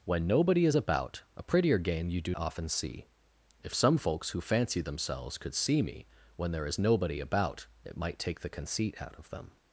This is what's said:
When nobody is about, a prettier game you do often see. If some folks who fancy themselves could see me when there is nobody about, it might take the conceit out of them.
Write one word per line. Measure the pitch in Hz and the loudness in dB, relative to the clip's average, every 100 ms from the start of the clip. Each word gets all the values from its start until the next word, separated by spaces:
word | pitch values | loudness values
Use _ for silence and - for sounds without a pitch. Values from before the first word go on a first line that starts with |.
When | - 85 | 0 0
nobody | 85 120 175 175 | 4 4 4 4
is | 165 | 4
about, | 143 - 71 65 - - - | 4 2 0 -2 -12 -16 -16
a | |
prettier | - 175 175 107 | 2 4 4 4
game | 87 82 87 | 2 0 0
you | 87 | -2
do | 80 | -2
often | - 82 - 82 | -2 -2 -4 -4
see. | - 71 62 - _ _ _ _ _ | -4 -4 -10 -16 _ _ _ _ _
If | - | -6
some | - 131 160 | 4 4 4
folks | - 80 - | 2 0 -2
who | 90 | -6
fancy | - 110 120 87 | 0 0 2 0
themselves | 78 73 - 65 62 - | -2 -6 -6 -6 -8 -8
could | - | -6
see | - - 151 | -4 2 2
me | 87 57 - - - | 2 -4 -16 -20 -20
when | - 87 | -4 -2
there | 80 73 | -2 -2
is | - | 0
nobody | 104 113 87 71 | 4 4 2 -2
about, | 69 98 85 - - - | 0 2 0 -4 -16 -16
it | - - | -12 -6
might | 85 - | -6 -4
take | - 85 | -6 -4
the | 87 | -8
conceit | - 73 - 110 - | -8 -6 -2 -2 -4
out | - - | -12 -12
of | - | -12
them. | - 95 _ _ | -12 -12 _ _